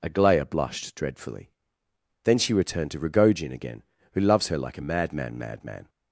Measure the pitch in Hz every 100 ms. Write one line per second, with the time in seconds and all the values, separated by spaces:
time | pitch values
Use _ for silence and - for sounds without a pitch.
0 | 82 85 98 82 69 80 65 - - -
1 | 71 65 - 50 - _ _ _ _ _
2 | _ _ - 120 - 104 87 85 76 76
3 | 80 107 107 90 73 64 60 55 _ _
4 | _ - 98 107 - 78 64 - 71 85
5 | 82 76 62 60 57 57 55 50 50 _
6 | _